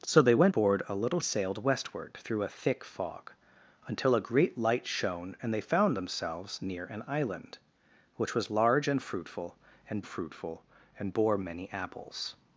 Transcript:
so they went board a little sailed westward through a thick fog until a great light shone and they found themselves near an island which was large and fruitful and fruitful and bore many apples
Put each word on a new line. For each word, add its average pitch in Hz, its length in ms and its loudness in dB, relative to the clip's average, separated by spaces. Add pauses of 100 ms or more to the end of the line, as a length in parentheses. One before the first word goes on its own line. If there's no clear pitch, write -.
so - 200 8
they 120 120 10
went 175 220 6
board 101 400 4
a 98 80 -4
little 120 280 0
sailed 101 400 -2
westward 107 520 -2
through 107 280 -2
a - 120 -4
thick - 280 -2
fog - 480 -8 (560)
until 123 260 0
a 110 80 2
great 135 360 0
light 117 280 0
shone 92 560 -4
and 113 120 -2
they 107 80 -2
found 175 340 2
themselves 90 680 -6
near 90 240 -6
an 107 220 -10
island 135 520 -4 (560)
which - 200 -2
was 110 160 0
large 120 360 4
and 139 140 0
fruitful - 560 -8 (320)
and 104 160 -4
fruitful 82 600 -8 (340)
and 101 140 -4
bore 110 240 4
many 90 340 -6
apples - 640 -8 (220)